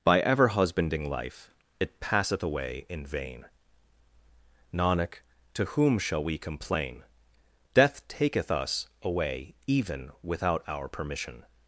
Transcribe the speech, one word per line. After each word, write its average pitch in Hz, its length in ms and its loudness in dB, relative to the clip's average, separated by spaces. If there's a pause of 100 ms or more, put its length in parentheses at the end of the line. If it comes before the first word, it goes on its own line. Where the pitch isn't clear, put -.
By 90 180 6
ever 131 260 4
husbanding 85 600 2
life 65 440 -8 (280)
it - 200 -4
passeth 101 420 0
away 67 480 -6
in 80 160 -8
vain. 65 400 -8 (1300)
Nanak, 87 480 0 (320)
to 104 120 -2
whom 139 340 2
shall 78 240 -2
we 78 160 -2
complain? 73 640 -6 (720)
Death - 320 6
taketh - 420 -2
us - 380 -2 (160)
away 76 500 -2 (140)
even 85 440 -2 (120)
without 85 440 0
our 71 220 -6
permission. 69 560 -8 (240)